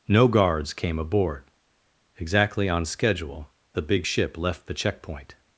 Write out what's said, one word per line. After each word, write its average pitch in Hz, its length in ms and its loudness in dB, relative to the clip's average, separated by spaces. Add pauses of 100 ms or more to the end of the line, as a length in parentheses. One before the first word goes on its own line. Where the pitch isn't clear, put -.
No 110 200 6
guards 87 460 2
came 85 240 -4
aboard. 80 480 -2 (720)
Exactly 101 500 0
on 85 180 0
schedule, 82 640 -4 (220)
the - 80 -2
big 87 260 -2
ship - 320 -2
left 85 300 -4
the - 60 -8
checkpoint. - 640 -6 (220)